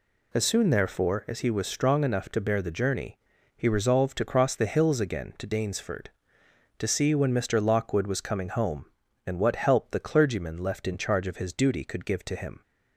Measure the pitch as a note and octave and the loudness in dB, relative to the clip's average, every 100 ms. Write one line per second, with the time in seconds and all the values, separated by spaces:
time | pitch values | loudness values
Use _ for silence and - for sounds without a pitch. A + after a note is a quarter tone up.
0 | _ _ _ B2 - A3+ G#3+ A2 F#2+ - | _ _ _ -2 2 4 4 4 2 0
1 | F2+ G#2 - A#2 B2 G#2 F#2 - C3 D3 | 0 0 -4 -4 -2 0 -4 0 2 2
2 | C#3 G2 - A2+ G2+ G#2 F2+ E2 B2+ A#2 | 2 -2 -2 -4 0 -2 -2 -2 -2 -2
3 | B1 - _ _ _ _ A#2+ G#2+ A2 B2+ | -6 -14 _ _ _ _ 0 2 4 2
4 | C3+ - A2+ B2+ C3 - G#2+ D#3 D#3+ C3 | 2 -2 0 2 2 0 0 2 2 2
5 | G2 D2 A1+ - G2+ G#2+ G#2+ F#2+ - D#2 | -2 -4 -8 -12 -6 -4 -4 -6 -8 -12
6 | - _ _ _ _ _ _ _ A2+ - | -12 _ _ _ _ _ _ _ -4 2
7 | D3 D3 C3+ B2 - A2+ G#2 A2+ - G2+ | 2 4 2 2 2 2 4 2 2 0
8 | G2+ F#2+ - G2+ F#2 - G#2 D2 - _ | 0 -4 -4 -4 -2 -2 -2 -4 -10 _
9 | _ _ - F2+ A2 - - B2+ - G2 | _ _ -8 0 0 2 2 2 2 -6
10 | - D3+ D3 A2 E2+ E2 F#2 F#2 F#2+ F2 | 0 2 4 0 -6 -6 -6 -4 -6 -6
11 | - G2+ F#2 - F#2 - C3+ F2 C2+ F#2 | -2 -2 -2 -6 -8 0 0 0 -6 -8
12 | F2 F#2+ - F#2+ D#2+ G1+ _ _ _ | -4 -6 -4 -8 -8 -10 _ _ _